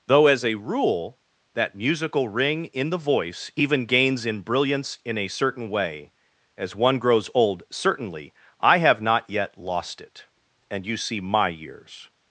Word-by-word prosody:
Though 145 +3 +8
as 135 -4 +4
a 110 -1 +1
rule 105 0 -2 0.4
that - - -2
musical 145 +2 -1
ring 140 +9 0
in 135 -1 -4
the 180 - -2
voice 145 - -2
even 145 -4 +2
gains 130 0 +3
in 110 -3 -3
brilliance 135 +5 -1
in 115 -2 -5
a 100 -2 -2
certain 120 +3 -3
way 80 -8 -4 0.5
as - - -7
one 130 +5 +3
grows 115 -5 +2
old 95 -4 +2
certainly 75 -3 -3 0.3
I - - +7
have - - +4
not 115 +1 +1
yet 100 -1 -4
lost 90 -1 -6
it, - - -20 0.4
and 100 -2 -7
you 115 +2 -3
see 110 0 -4
my 100 +1 +1
years. 80 -2 -15
115 Hz, 165 wpm, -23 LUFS, 100-135 Hz, 0.5 s, Though